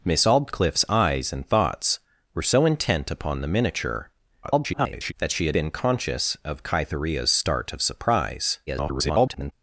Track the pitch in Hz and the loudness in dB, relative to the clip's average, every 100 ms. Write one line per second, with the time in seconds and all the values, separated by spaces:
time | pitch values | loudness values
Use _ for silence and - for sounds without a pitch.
0 | 92 78 110 131 143 - 85 - - 110 | 0 2 4 4 2 0 2 2 2 2
1 | 90 69 65 67 67 110 78 - - - | 2 0 -2 -6 0 2 2 0 -4 -4
2 | _ _ _ 80 - 123 160 151 - 82 | _ _ _ -4 2 4 4 2 0 0
3 | 69 - 78 69 69 101 113 - 62 57 | -2 -4 -4 -2 0 0 0 -2 -4 -6
4 | - _ _ _ - 143 - - 131 - | -10 _ _ _ 0 0 0 -2 -4 -4
5 | - - 80 - 80 73 78 - 123 127 | -10 -4 -4 0 -2 0 -6 -2 0 0
6 | - 62 - - 76 73 - 85 78 73 | -2 -2 -4 -4 -8 -8 -2 -2 0 -2
7 | 80 71 62 - - 65 - - - - | -2 0 0 0 0 -2 -4 -4 -6 -2
8 | - 113 55 - - - - 67 71 67 | 2 2 0 -4 -4 -4 -4 -4 -2 -2
9 | 71 78 127 - 71 _ | 2 4 2 0 -8 _